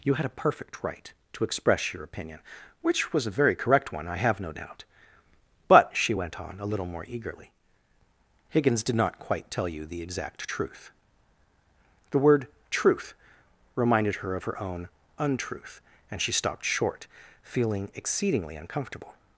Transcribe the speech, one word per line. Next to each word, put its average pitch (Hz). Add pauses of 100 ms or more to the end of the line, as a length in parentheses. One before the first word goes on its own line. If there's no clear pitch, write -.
You 139
had 135
a -
perfect -
right - (220)
to -
express -
your 85
opinion, 80 (420)
which -
was 131
a 95
very 131
correct -
one, 80
I 87
have 110
no 87
doubt. 78 (840)
But," -
she -
went 90
on 82
a 101
little 101
more 87
eagerly, 113 (960)
"Higgins 131
did 117
not 107
quite -
tell 95
you 78
the 85
exact 87
truth." - (1160)
The 143
word 143 (220)
"truth," - (600)
reminded 110
her 92
of 92
her -
own 90 (300)
untruth, - (300)
and 101
she -
stopped -
short, - (380)
feeling 104
exceedingly 98
uncomfortable. - (240)